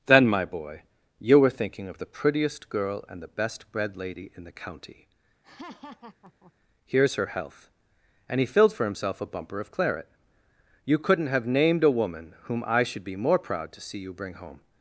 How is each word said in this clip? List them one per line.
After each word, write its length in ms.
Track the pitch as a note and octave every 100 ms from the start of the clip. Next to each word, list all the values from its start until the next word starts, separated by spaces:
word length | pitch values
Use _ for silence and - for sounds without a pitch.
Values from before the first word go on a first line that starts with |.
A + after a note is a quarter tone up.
| -
"Then, 200 | C3+ A#2+
my 180 | G2+
boy, 360 | E2+ F2 D2+ D#2 _ _ _ _
you 200 | G#2+ C#3+
were 120 | C3+
thinking 360 | - G2+ - G2
of 120 | -
the 80 | F2+
prettiest 640 | - D3 D3 D3+ - -
girl 360 | G#2+ G2 G2+ -
and 140 | F#2
the 60 | E2
best 440 | - A2 - -
bred 260 | A2 G#2+
lady 360 | F#2+ F#2 F2 -
in 100 | -
the 60 | F2
county. 580 | - - D#2 - - _ _ _ _ _ - E4 - D4 B3+ A3+ _ F#3 _ F3+ _ _ _
Here's 300 | _ C3 C3+
her 140 | - G2
health;" 420 | F#2+ D2 - _ _ _ _ _ _ _
and 120 | B2+
he 60 | B2+
filled 260 | G3+ G#3+
for 140 | G#3+ A2
himself 340 | G2 G2+ -
a 60 | G#2
bumper 340 | F2+ E2 G2+
of 100 | G#2+
claret. 400 | - E3 D#2+ - _ _ _ _ _ _ _
"You 140 | - D3+
couldn't 300 | - F#3+ D3
have 180 | C3 A#2
named 380 | C3 D#3+ E3+
a 80 | D3+
woman 420 | A#2+ G2+ E2 E2 - -
whom 180 | A#2 A2+
I 160 | A#2
should 220 | A#2+ A2
be 100 | F#2+
more 240 | F#2+ B2 F3
proud 340 | - F2 D#2+
to 60 | -
see 200 | - G#2
you 120 | F#2
bring 220 | F2+ F#2+
home. 280 | F2 F2 - _ _